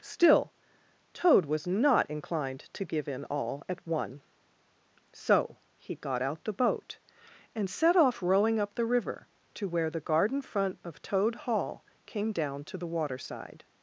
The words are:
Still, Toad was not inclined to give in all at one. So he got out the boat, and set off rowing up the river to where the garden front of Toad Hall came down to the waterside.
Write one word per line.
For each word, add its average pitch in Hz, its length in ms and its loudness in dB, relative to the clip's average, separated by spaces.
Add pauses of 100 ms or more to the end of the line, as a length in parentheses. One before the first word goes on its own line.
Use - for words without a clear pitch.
Still, 233 500 4 (600)
Toad 247 320 6
was 151 220 -2
not 208 420 2
inclined 147 640 -4
to - 100 -6
give 156 240 -4
in 139 180 -4
all 135 440 -4
at 180 160 -6
one. 139 360 -4 (920)
So - 440 0 (200)
he - 180 -8
got 131 260 -4
out 139 220 -4
the 220 100 -4
boat, - 440 -2 (560)
and 208 160 -2
set 339 280 2
off 277 260 4
rowing 202 360 2
up 202 160 -4
the 233 120 -2
river 226 420 -2 (260)
to 202 140 -6
where 165 220 0
the 160 100 -4
garden 202 400 0
front 196 440 -4
of 170 180 -12
Toad 214 340 0
Hall 190 480 -4 (220)
came 214 260 -4
down 143 320 -4
to - 120 -10
the 170 100 -6
waterside. 147 760 -6 (180)